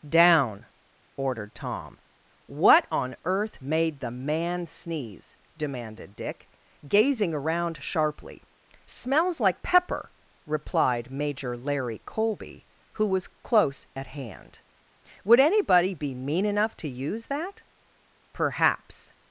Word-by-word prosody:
"Down!" 160 -9 +5 0.5
ordered 125 -6 -4
Tom. - - -7 0.5
"What - - +6
on 130 - -2
earth 200 +2 -1
made 160 +2 0
the 120 -3 -5
man 165 +7 -2
sneeze?" 150 - -4 0.2
demanded 120 -9 -7
Dick, - - -8 0.4
gazing 210 - +3
around 165 +2 -2
sharply. 155 -3 -2 0.4
"Smells 315 +4 +1
like 190 -4 +2
pepper," 360 0 +1 0.3
replied 130 -5 0
Major 135 -3 -3
Larry 125 -3 -3
Colby, 220 -1 -4 0.3
who 215 -1 +1
was 190 -2 +1
close 210 - +1
at 135 +1 -8
hand. 130 -9 -11 0.6
"Would 235 +5 +8
anybody 200 - +4
be 145 -4 -5
mean 145 +10 -1
enough 210 +1 +1
to 155 - -4
use 140 - -5
that?" 330 +8 -5 0.7
"Perhaps." - - 0
160 Hz, 110 wpm, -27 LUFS, 135-205 Hz, 0.7 s, Would